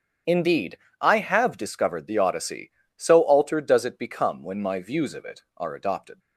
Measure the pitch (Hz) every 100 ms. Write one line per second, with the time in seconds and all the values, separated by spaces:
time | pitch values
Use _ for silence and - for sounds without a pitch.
0 | _ _ - 175 170 160 87 - _ _
1 | 151 214 170 196 240 110 101 - 98 85
2 | 76 107 92 80 - 64 - _ _ _
3 | - 170 156 143 147 156 135 123 117 -
4 | 101 - 117 69 78 101 98 95 92 156
5 | 127 73 - - _ _ 85 69 98 90
6 | - - _